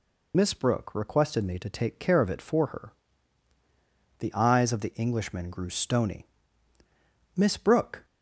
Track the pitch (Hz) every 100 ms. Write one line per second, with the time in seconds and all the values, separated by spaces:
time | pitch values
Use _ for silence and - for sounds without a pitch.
0 | _ _ _ - 202 - 127 104 - 107
1 | 104 147 147 120 98 90 104 - 117 _
2 | - 175 95 - - 156 143 - - _
3 | _ _ _ _ _ _ _ _ _ _
4 | _ _ 110 101 117 123 120 117 101 -
5 | 117 117 104 92 87 87 90 - - 120
6 | 110 - - _ _ _ _ _ _ _
7 | _ _ _ - 202 - - 240 - -
8 | _ _